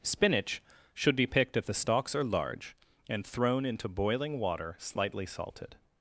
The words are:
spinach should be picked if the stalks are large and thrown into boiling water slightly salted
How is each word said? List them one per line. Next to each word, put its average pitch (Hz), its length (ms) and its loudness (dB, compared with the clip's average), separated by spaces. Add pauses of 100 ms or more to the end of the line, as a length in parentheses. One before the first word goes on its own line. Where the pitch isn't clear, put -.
spinach - 600 2 (320)
should 143 200 4
be 127 120 4
picked - 280 2
if 113 120 0
the 127 100 -4
stalks 120 400 0
are 147 80 0
large 82 540 -2 (320)
and 107 180 -4
thrown 123 380 2
into 113 240 -4
boiling 120 500 0
water 85 380 -2
slightly 98 480 -4
salted - 520 -10 (240)